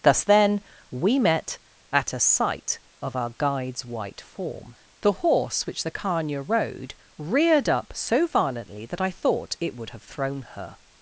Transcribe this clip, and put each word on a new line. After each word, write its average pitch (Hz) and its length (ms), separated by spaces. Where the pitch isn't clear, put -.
Thus 139 200
then 208 380
we 185 280
met. 170 400
At 143 220
a 127 80
sight - 600
of 135 160
our 120 220
guide's 131 460
white 113 360
form, - 560
the 202 120
horse 180 540
which - 180
the 165 60
Khania 160 560
rode 151 480
reared 269 520
up 135 260
so 302 320
violently 120 600
that 170 140
I 185 100
thought 156 480
it 170 160
would 117 160
have 113 120
thrown 139 520
her. 95 220